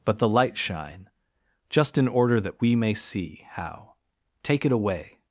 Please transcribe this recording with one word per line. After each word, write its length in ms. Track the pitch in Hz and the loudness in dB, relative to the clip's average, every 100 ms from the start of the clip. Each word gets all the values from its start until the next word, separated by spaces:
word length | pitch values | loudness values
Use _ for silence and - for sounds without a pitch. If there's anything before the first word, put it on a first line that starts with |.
But 140 | - 110 | -2 0
the 100 | 117 | 2
light 280 | 113 127 - | 2 2 -2
shine 520 | - 85 76 90 95 _ _ _ _ _ _ | -8 -8 -10 -16 -20 _ _ _ _ _ _
just 280 | - 147 147 | 0 2 2
in 100 | 127 | 2
order 340 | 123 123 117 | 2 4 2
that 180 | 95 - | 0 0
we 160 | 117 | 2
may 180 | 117 110 | 2 2
see 520 | 107 - 101 82 78 - | -2 -4 -6 -8 -12 -14
how 420 | - 82 78 - _ _ _ _ _ | -10 -10 -12 -20 _ _ _ _ _
take 220 | - 143 | -2 0
it 60 | 147 | 2
away. 480 | 120 104 87 - _ _ | 2 0 -4 -10 _ _